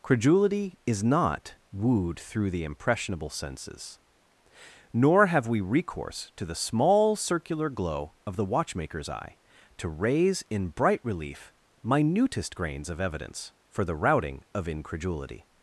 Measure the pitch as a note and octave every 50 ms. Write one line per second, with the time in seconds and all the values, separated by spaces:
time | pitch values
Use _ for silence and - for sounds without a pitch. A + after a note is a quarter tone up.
0 | - - C3+ A#2 G#2 C#3 E3+ G3 G3+ G3+ G3+ G#3 G3+ F#3+ - _ _ - A#2 G2
1 | G2+ A#2 C#3 E3+ E3 F#2 C#2+ - _ - - _ _ _ - F#2+ G#2 B2 B2+ G#2
2 | F2+ - - - - - - A2 G#2 G2 F2 F2 D#2+ D2+ D2+ _ - B2 A2+ -
3 | - - F#2+ D2+ D#2 D2+ - - E2 C#2+ C2+ - - - - - - - - _
4 | _ _ _ _ _ _ _ _ _ _ _ - - - - - - _ - A#2
5 | B2+ D3 F3 G3 G#3 F3+ E3+ D3 A#2 A2+ A#2 G#2+ F#2+ F2+ A#2 D#3+ - - - D#2+
6 | - - - - - - _ - G#2 D#2+ D#2+ - - - - A2 C3 F3 G3+ G#3
7 | G#3+ A3 G#3+ G3+ - - F3 E3 _ - E3+ D#3 D#3 D3+ C3 G#2+ F#2 E2 D2+ D2
8 | D2 D2+ _ _ _ G#2+ F#2 G#2 G#2 F#2+ A2 D3+ E3 - - F#2 D#2+ - - D#2
9 | D2 - C2+ G#1+ - - - _ _ _ _ - - _ _ - - F2 D2+ D2+
10 | F#2+ A#2 C3+ D#3+ F3+ F#3+ F#3+ - - _ G#2+ G2+ F#2+ F2 - - C3 F3+ G#3 -
11 | - A#2 G2+ E2 D2+ C#2+ C#2 - - - _ _ _ _ _ _ - A2 C3+ D3
12 | D3+ D3+ F3 G#3+ C4 C4 - A2 E2 - - - F2+ D#2 C#2 C#2 D2 E2+ E2+ D2+
13 | F#2+ F#2 D2+ D2 B1+ G1+ G1+ - - - _ _ _ _ _ - G2+ E2+ E2 D2+
14 | F#2 C3+ D#3 B2+ E2+ C#2+ C2+ C2+ - _ - G#2 E2 E2+ D#2 D2+ D2 - - D#2+
15 | E2 F#2 E2+ D2 C#2 - A1+ - _ _ _ _